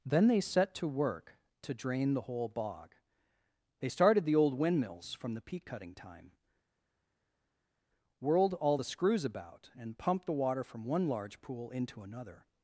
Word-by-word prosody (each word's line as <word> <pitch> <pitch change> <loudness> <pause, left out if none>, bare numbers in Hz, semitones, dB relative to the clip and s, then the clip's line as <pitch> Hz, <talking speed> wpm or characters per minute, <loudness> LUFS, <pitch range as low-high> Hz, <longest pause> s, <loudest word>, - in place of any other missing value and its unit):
Then 155 +10 +6
they 230 -4 +6
set 185 +1 +2
to 170 - -3
work 140 -3 -3 0.3
to - - -6
drain 130 +3 -1
the 130 - 0
whole 120 -1 -5
bog. 110 -1 -8 0.8
They 130 - -3
started 200 - +6
the 155 0 +3
old 150 -4 +5
windmills 130 - -1
from 120 -3 -6
the 110 - -7
peat 180 +6 -10
cutting 95 -8 -12
time, 85 -4 -19 1.9
whirled 180 +8 +4
all 145 -3 +2
the 130 -3 -2
screws 195 - +1
about, 95 -9 -9
and 115 -2 -12
pumped 180 +1 -1
the 170 - -1
water 130 -2 0
from 115 -2 -13
one 165 +6 0
large 105 -5 -5
pool 120 -3 -10
into 125 -3 -6
another. 115 +6 -14
130 Hz, 165 wpm, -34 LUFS, 115-165 Hz, 1.9 s, Then